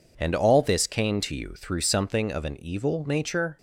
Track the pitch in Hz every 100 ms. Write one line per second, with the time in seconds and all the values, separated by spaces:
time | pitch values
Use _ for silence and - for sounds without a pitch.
0 | _ - 82 85 107 135 147 87 - -
1 | 107 104 - 69 53 - - 87 - 101
2 | 98 113 107 80 76 71 85 95 139 160
3 | 143 151 151 175 170 151